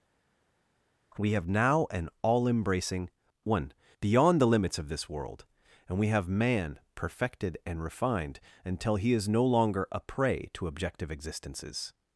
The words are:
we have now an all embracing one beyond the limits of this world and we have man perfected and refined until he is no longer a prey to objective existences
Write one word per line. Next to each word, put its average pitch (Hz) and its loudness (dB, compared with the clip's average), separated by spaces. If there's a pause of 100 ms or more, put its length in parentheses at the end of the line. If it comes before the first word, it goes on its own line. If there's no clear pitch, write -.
(1200)
we 104 2
have 92 0
now 123 2
an 85 -4 (140)
all 120 2
embracing 95 0 (320)
one 92 -2 (280)
beyond 143 6
the 123 8
limits 107 4
of 73 -8
this 78 -6
world 67 -8 (420)
and 92 -2
we 107 2
have 104 2
man 98 0 (160)
perfected 90 -4
and 82 -6
refined 82 -4 (240)
until 98 -2
he 107 0
is 107 0
no 113 2
longer 113 2
a - -6
prey - -4
to 87 -6
objective 80 -6
existences - -12 (240)